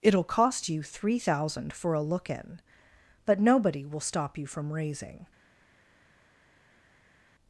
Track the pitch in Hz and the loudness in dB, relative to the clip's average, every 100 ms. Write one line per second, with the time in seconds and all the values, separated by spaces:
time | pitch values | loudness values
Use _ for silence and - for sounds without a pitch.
0 | 214 196 170 - 247 - - 156 139 - | 6 4 2 2 2 2 -4 -6 -6 -4
1 | 202 240 208 147 156 - 160 - 175 156 | -2 0 0 0 -2 -6 -10 -6 -2 0
2 | 151 180 - 139 - 170 _ _ _ _ | 0 -4 -4 -10 -10 -18 _ _ _ _
3 | _ _ - 202 220 262 196 143 143 151 | _ _ 2 6 8 6 4 -2 -8 -8
4 | - 175 143 - 143 - 147 156 156 143 | -4 -4 -4 -6 -8 -8 -6 -4 -6 -8
5 | - - - _ _ _ _ _ _ _ | -12 -16 -20 _ _ _ _ _ _ _
6 | _ _ _ _ _ _ _ _ _ _ | _ _ _ _ _ _ _ _ _ _
7 | _ _ _ _ | _ _ _ _